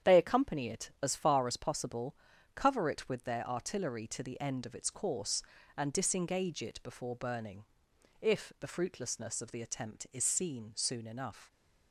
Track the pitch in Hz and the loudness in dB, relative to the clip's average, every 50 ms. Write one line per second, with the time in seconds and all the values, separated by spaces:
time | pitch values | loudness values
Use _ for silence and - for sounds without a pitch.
0 | _ - 185 - 240 - - 247 277 - 180 147 123 110 110 - - - - _ | _ 12 10 10 10 8 4 4 4 4 0 -2 -2 -4 -6 -8 -10 -14 -6 _
1 | - 135 - - - 156 143 135 123 123 117 - - 160 151 - - 127 - 117 | -2 -2 -2 2 4 6 6 6 4 2 -2 -2 -2 -2 -2 -2 -6 -4 -4 -4
2 | 120 143 - - - - - - - _ _ - - 277 269 247 175 143 139 - | -6 -6 -8 -12 -20 -20 -20 -20 -20 _ _ 2 4 4 4 4 0 0 0 -2
3 | - - 131 123 _ - 117 120 110 - 123 123 - - - 208 185 139 120 113 | -4 -6 -6 -6 _ -4 -4 -2 -2 -4 -4 -4 -4 -4 -4 -2 -2 -2 -4 -6
4 | 110 113 - - 123 131 123 - 143 143 131 127 120 120 - - - - - - | -6 -8 -6 -6 -6 -8 -6 -4 -4 -2 -2 -4 -4 -8 -10 -6 -6 -8 -6 -2
5 | - 190 139 113 170 - - - - - - - - - - - 143 143 - 190 | -2 -2 -2 -2 -2 -2 -4 -4 -4 -8 -20 -20 -20 -14 -6 -4 -4 0 0 2
6 | 180 - - 185 175 165 180 185 190 180 151 - 117 107 - - - 123 - - | 2 2 2 0 0 0 0 -2 -2 -2 -4 -4 -8 -8 -8 -10 -12 -12 -10 -8
7 | 127 123 120 117 131 123 120 117 110 107 95 98 98 _ _ _ _ _ _ _ | -6 -6 -6 -4 -4 -4 -2 -4 -6 -8 -12 -14 -18 _ _ _ _ _ _ _
8 | - _ _ - - 220 208 - - - - _ - - - - 175 190 - - | -20 _ _ 0 4 4 4 4 0 -12 -12 _ -10 -8 -2 -2 -2 -2 -2 -6
9 | 127 - - - 110 101 - - 120 113 - 117 117 - - - 123 107 - - | -6 -6 -6 -6 -6 -6 -4 -6 -6 -6 -8 -8 -6 -6 -6 -6 -6 -8 -8 -14
10 | - - - 127 - - - - 185 175 139 120 110 107 - - - - 131 117 | -16 -12 -4 -2 0 2 2 2 0 -2 -4 -6 -8 -8 -6 -2 -2 -2 -2 -4
11 | 113 113 110 127 135 113 - - - - _ _ _ _ _ _ _ _ | -6 -8 -8 -6 -8 -8 -10 -12 -20 -20 _ _ _ _ _ _ _ _